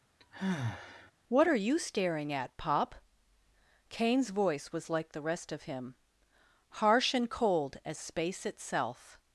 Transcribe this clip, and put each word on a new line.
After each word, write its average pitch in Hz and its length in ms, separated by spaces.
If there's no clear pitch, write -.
"What 285 200
are 294 100
you 240 220
staring 160 520
at, 131 240
Pop?" 165 380
Kane's 233 400
voice 190 420
was 160 180
like 160 200
the 156 120
rest 160 280
of 151 140
him. 127 320
Harsh 220 440
and 240 140
cold 170 560
as 156 140
space - 480
itself. - 720